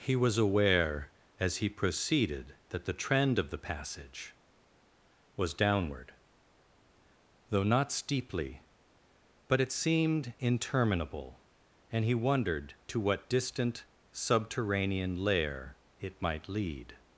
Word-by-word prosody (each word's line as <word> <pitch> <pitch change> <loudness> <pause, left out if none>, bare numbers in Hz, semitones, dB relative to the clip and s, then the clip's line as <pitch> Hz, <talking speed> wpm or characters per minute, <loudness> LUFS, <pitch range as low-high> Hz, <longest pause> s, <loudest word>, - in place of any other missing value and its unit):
He 130 0 +1
was 125 -3 +3
aware 90 -9 +4 0.3
as 95 -1 +1
he 105 - 0
proceeded 100 - 0
that - - -7
the - - -2
trend 135 -2 +2
of - - 0
the - - -6
passage - - -9 1.0
was - - -1
downward, 95 -11 0 1.4
though 100 -1 +2
not 125 +6 +3
steeply, 100 - -3 0.9
but 130 - +5
it 130 0 +1
seemed 160 -4 +2
interminable 115 - 0 0.5
and 115 -1 0
he 120 +2 +3
wondered 115 - 0
to 115 - -2
what 100 -1 0
distant 125 -1 -1 0.3
subterranean 100 -5 0
lair 75 -9 -1 0.2
it 95 0 -10
might 80 -2 -3
lead. 95 - -6
105 Hz, 110 wpm, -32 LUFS, 90-125 Hz, 1.4 s, but